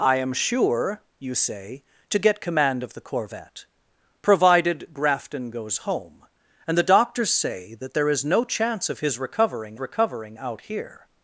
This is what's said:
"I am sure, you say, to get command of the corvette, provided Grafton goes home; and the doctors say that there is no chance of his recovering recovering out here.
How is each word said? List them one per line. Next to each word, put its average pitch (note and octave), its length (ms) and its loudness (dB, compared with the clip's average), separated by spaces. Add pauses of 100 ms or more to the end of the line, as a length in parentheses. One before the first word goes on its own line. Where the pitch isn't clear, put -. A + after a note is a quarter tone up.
"I C3 140 4
am C3 180 -2
sure, F3 680 0 (160)
you B2+ 160 -8
say, G#2+ 480 -6 (260)
to - 80 0
get G#3 240 2
command C#3+ 400 0
of A#2 120 -10
the - 120 -16
corvette, G#2+ 640 -8 (560)
provided F3 720 4
Grafton C3+ 560 -2
goes G#2+ 340 -6
home; F#2+ 400 -6 (400)
and E3 100 -2
the E3+ 140 2
doctors A3 400 4
say G#2 460 -4
that C3 180 -10
there D3 160 2
is C3+ 160 0
no F#3 180 2
chance A3+ 460 -2
of C#3 120 -4
his C3 180 -2
recovering B2 600 -2
recovering B2 580 -4
out A#2 240 -6
here. - 480 -10 (160)